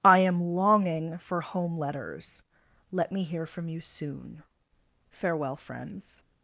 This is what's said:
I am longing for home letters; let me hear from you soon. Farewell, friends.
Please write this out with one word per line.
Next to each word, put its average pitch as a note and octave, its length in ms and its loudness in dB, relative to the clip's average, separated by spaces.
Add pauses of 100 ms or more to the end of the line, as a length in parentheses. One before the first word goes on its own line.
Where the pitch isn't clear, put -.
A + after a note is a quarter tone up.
I F#3 160 10
am F3 360 2
longing F3 640 2
for F3 220 -4
home E3+ 360 -4
letters; C#3+ 640 -8 (500)
let F#3 220 -2
me F#3+ 100 -2
hear E3 240 -4
from E3+ 220 -8
you E3 140 -6
soon. C#3+ 600 -10 (680)
Farewell, D3+ 440 -2
friends. - 680 -14 (220)